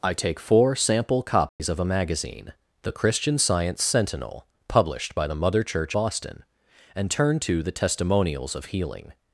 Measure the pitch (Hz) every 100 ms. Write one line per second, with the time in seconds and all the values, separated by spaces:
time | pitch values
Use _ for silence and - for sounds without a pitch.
0 | 95 87 92 80 - 110 131 135 - 113
1 | - 127 - 107 76 - 90 82 90 95
2 | 85 80 62 - - - _ _ - -
3 | - - - 147 - 90 87 - - 127
4 | 101 71 60 - _ _ - 123 85 64
5 | - - 76 76 90 92 87 82 80 104
6 | 110 - - - - _ _ _ - 101
7 | 98 - 147 156 - 85 80 - 92 -
8 | 90 101 90 71 64 - - 98 82 50
9 | 80 - _